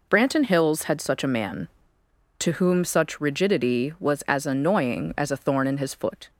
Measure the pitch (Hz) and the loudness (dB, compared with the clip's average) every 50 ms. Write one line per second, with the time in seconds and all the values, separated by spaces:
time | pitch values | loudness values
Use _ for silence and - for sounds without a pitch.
0 | _ _ - 202 240 277 - 320 285 233 190 170 160 156 156 - - - 156 147 | _ _ 4 4 4 4 2 0 2 4 4 4 4 4 2 0 -2 -2 -4 -2
1 | - - 131 - - 135 127 113 107 95 - - - - _ _ _ _ _ _ | -2 -4 -2 -2 0 -2 0 0 -2 -4 -6 -8 -10 -10 _ _ _ _ _ _
2 | _ _ _ _ _ _ _ _ - 175 160 - 185 180 180 180 175 - - 175 | _ _ _ _ _ _ _ _ -2 -2 0 2 2 2 2 2 0 2 2 0
3 | 160 - - - 151 147 139 143 185 202 202 143 123 123 123 120 123 147 160 - | 0 0 -4 -4 -2 -2 0 0 0 2 2 2 2 0 0 0 -2 -4 -6 -4
4 | - 143 147 139 - - 143 139 - 147 135 135 143 170 208 196 139 123 110 85 | -2 -2 -2 -2 0 0 0 0 0 -2 -2 0 0 0 0 0 0 -2 -4 -4
5 | - 82 - - 143 135 139 - _ 147 139 135 135 135 139 143 139 131 - _ | -6 -6 -4 -4 -4 -4 -4 -4 _ -2 0 0 0 -2 -2 -4 -6 -8 -6 _
6 | - 95 - _ - - _ | -6 -6 -6 _ -20 -20 _